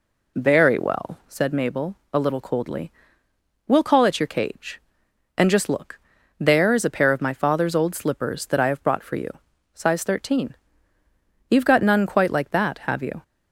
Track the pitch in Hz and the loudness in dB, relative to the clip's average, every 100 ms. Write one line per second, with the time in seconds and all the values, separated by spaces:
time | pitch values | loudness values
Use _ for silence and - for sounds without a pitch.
0 | _ _ _ - 131 147 156 117 50 - | _ _ _ -2 2 4 4 2 -2 -6
1 | - - _ - 139 143 127 127 160 196 | -8 -14 _ -6 -4 -2 -4 -4 -8 -10
2 | _ 147 143 135 - 123 120 71 170 _ | _ -2 -2 -4 -4 -6 -4 -8 -10 _
3 | _ _ _ _ _ _ - 277 - 277 | _ _ _ _ _ _ 2 2 4 4
4 | 233 - 156 - 101 - - - _ _ | 4 0 -4 -2 -4 -6 -16 -18 _ _
5 | _ _ _ - 185 196 - 143 - - | _ _ _ 0 2 2 0 -6 -6 -20
6 | _ _ _ _ 151 151 190 233 156 - | _ _ _ _ 2 4 4 2 -2 0
7 | 139 135 131 131 143 156 170 165 165 - | 0 2 -4 -2 -2 0 0 0 -2 -2
8 | - - 127 135 - 139 131 143 147 - | -4 -4 -6 -6 -4 0 0 0 -2 -4
9 | - - - - _ _ _ - 170 170 | -6 -8 -8 -12 _ _ _ -4 -2 -2
10 | - 196 - 269 139 - _ _ _ _ | -4 -6 -2 -4 -4 -10 _ _ _ _
11 | _ _ _ _ _ 254 254 262 208 208 | _ _ _ _ _ 2 4 4 4 2
12 | 196 - 185 147 143 170 196 - - 131 | 2 0 0 -2 -2 -2 -2 -4 -6 -6
13 | 131 160 _ _ _ | -6 -10 _ _ _